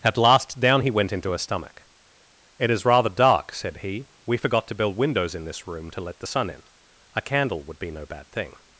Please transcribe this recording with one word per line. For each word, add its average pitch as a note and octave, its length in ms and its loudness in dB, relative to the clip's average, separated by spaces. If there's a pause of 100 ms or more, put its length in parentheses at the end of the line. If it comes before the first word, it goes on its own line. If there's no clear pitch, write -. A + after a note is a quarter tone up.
At A2 140 2
last B2 420 4
down B2+ 220 4
he C3+ 100 2
went G#2 220 2
into F#2+ 200 -4
her F2 60 -2
stomach. - 440 -8 (760)
'It A#2+ 120 0
is A2 160 0
rather A#2+ 240 6
dark,' G2 440 4
said D#2 240 -8
he; G2+ 280 -8 (200)
'we A#2+ 120 0
forgot A#2 300 0
to A2+ 60 -8
build G2+ 220 -2
windows G#2 380 -2
in E2 100 -8
this D#2+ 240 -12
room E2 220 -10
to F2+ 100 -12
let F2 200 -12
the - 80 -10
sun A#2 240 -2
in; C2+ 160 -12 (500)
a - 80 -4
candle C3 420 -2
would D#2 160 -14
be E2+ 120 -8
no D#2 140 -10
bad C#2+ 260 -16
thing. F#2 240 -8 (240)